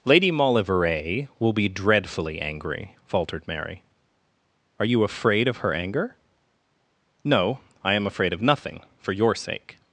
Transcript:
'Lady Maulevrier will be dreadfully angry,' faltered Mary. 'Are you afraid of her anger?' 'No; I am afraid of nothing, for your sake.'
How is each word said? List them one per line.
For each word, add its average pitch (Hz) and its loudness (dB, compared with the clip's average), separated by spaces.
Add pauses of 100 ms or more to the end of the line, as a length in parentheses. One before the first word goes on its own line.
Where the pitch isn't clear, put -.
'Lady 175 6
Maulevrier 98 0 (100)
will 113 2
be 104 0
dreadfully 95 0
angry,' 76 -8 (100)
faltered - -4
Mary. 80 -8 (960)
'Are 107 2
you 117 4
afraid 110 2
of 120 -4
her 92 -2
anger?' 101 -4 (1080)
'No; 123 2 (240)
I 95 2
am 101 0
afraid 95 -2
of 87 -6
nothing, 131 -2 (220)
for - -6
your 101 2
sake.' - -10 (140)